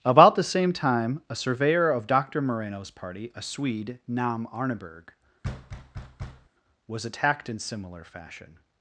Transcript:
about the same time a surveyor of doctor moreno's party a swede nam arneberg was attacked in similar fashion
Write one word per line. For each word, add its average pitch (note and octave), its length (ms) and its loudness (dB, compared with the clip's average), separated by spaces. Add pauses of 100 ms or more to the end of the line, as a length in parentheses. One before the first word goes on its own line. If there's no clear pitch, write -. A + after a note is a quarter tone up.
about D3+ 300 10
the F#3 100 0
same - 300 0
time B2 560 0
a A#2 60 -6
surveyor D3 560 2
of A#2 160 -2
doctor C3+ 340 0
moreno's G#2+ 480 -4
party G2 460 -12
a G#2+ 60 -10
swede A#2+ 680 -6
nam A#2+ 440 -2
arneberg G2 580 -6 (1800)
was A2+ 180 -10
attacked C#3+ 440 -2
in A2 80 -6
similar F#2 460 -10
fashion E2 560 -18 (220)